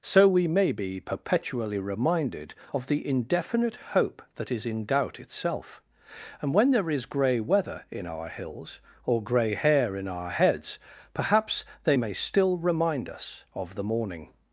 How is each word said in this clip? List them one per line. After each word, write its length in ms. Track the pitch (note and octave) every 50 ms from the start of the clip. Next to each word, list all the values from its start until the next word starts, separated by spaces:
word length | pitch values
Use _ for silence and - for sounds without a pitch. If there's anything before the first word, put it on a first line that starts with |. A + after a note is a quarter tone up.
So 260 | - - - F#3+ G3+
we 200 | G3 F#3 F3+ F3
may 240 | E3 D#3+ F#3+ G3 D#3+
be 280 | A2+ G2 G2+ F#2+ F#2+ F#2
perpetually 760 | - - G2 F2+ _ - - - - - - A#2+ A2+ G#2+ G#2
reminded 760 | G2+ F#2+ G2+ G2 G#2 B2 D#3 F3 E3+ D3+ A#2 F2 D2+ D2+ D#2+ - - - -
of 140 | - C3 B2
the 200 | - D3 D3+ -
indefinite 720 | D3+ C3+ B2+ A#2 B2+ F3 F3 F3 - - A#3 A#3 A#3 - - - -
hope 300 | - F#3+ C#3+ - - - - _ _
that 140 | - A2+ -
is 140 | B2+ A2 -
in 200 | A#2 A2 A2 G#2+
doubt 340 | - C3+ C#3 B2+ E2+ - -
itself; 640 | - _ - - - F3 D#3 - - - - - _ _ _ _ _ - - - - - - -
and 140 | - C#3+ C#3+
when 160 | F#3+ B3 C#4
there 180 | C4 A3 F3+ E3
is 160 | D3+ C3+ A#2
grey 360 | - - C#3 C3+ C3 B2+ A#2
weather 440 | G#2+ A#2+ F#3 G3+ - - D#2+ D#2 - _
in 160 | - A2+ F2+
our 240 | E2+ E2 D#2+ E2 E2
hills 520 | - - F#2+ D#2+ D2+ A#2+ D#3+ - - - _ - - _ _
or 180 | - A#2+ A#2 G#2+
grey 300 | G#2 A#2+ B2 A#2 A2 G2+
hair 420 | - - D3+ D3+ C#3+ B2+ G#2 G2
in 100 | G2 G2
our 240 | G2 F2+ F2 F2 F2+
heads, 480 | F2+ - F3+ F3 G#2 D2+ - - - - - - - - - _ _
perhaps 500 | - C3 - G#3 A3 G#3+ - - - - - - - _
they 120 | E3 C#3+
may 180 | B2+ A#2+ G#2+
still 460 | F#2+ - - - - G3 F#3+ F#3+ F#3
remind 500 | F3 D#3+ F3 E3+ D#3+ E3 E3 D#3 C3+ F#2+
us 380 | - - - - - - - - _ _
of 220 | G2+ F#2 F2 F#2+
the 80 | G2+ G2
morning. 500 | G#2 A2+ A#2 A2+ G2+ F2 D#2+ D2+ - _ _ _ _